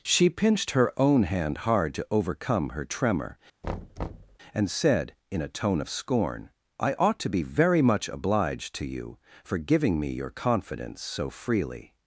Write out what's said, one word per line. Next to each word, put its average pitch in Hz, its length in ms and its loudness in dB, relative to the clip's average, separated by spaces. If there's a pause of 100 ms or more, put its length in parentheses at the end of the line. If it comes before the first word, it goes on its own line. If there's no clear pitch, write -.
She - 260 4
pinched 202 420 2
her 123 280 4
own 135 240 6
hand 80 360 0
hard 95 360 2
to - 140 -4
overcome 90 600 0
her 69 160 -6
tremor, 78 520 -2 (1160)
and 104 180 0
said, 98 440 0 (160)
in 95 100 -2
a 69 80 -4
tone 92 320 0
of 67 120 -4
scorn 69 580 -2 (320)
"I 135 140 0
ought 214 260 0
to 117 100 -4
be 90 120 0
very 151 400 2
much 113 260 2
obliged 80 680 -2
to 76 100 -6
you 60 320 -8 (260)
for 95 140 -4
giving 98 420 2
me 71 100 -2
your 65 200 -6
confidence 64 720 -4
so - 260 -6
freely." 65 640 -4 (160)